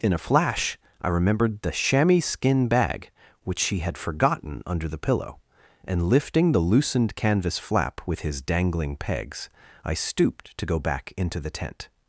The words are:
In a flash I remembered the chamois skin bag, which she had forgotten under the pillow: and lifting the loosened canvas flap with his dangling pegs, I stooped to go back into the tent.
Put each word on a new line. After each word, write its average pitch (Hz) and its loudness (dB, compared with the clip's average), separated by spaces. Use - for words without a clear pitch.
In 101 2
a 85 2
flash 139 0
I - -2
remembered 104 2
the 78 -4
chamois 170 4
skin 131 2
bag, 113 0
which 92 -4
she 95 -2
had 80 -4
forgotten 80 -2
under 82 -2
the 78 -4
pillow: - -2
and 87 0
lifting 156 4
the 117 4
loosened 113 2
canvas 101 0
flap - -2
with 85 -2
his 73 -4
dangling 82 0
pegs, - -6
I 80 -4
stooped - -2
to - -6
go 82 0
back 69 -4
into 90 -2
the 76 -4
tent. - -10